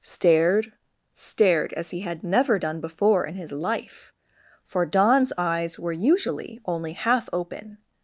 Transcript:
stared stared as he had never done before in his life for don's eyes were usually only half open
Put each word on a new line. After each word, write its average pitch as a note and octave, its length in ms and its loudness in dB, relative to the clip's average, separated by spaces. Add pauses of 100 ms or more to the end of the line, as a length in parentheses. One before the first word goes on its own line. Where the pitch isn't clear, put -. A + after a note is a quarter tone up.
stared F3+ 720 2 (400)
stared - 600 0
as - 180 -6
he F3+ 100 -6
had E3+ 220 -8
never A3 340 2
done D#3+ 240 -4
before F#3+ 460 2
in F3 100 -8
his F3 160 -8
life F3+ 640 -6 (520)
for F3+ 200 0
don's A#3 520 4
eyes E3+ 400 -2
were E3+ 140 -4
usually F3+ 760 0
only E3 280 -4
half A#3+ 400 -2
open F3+ 440 -6 (260)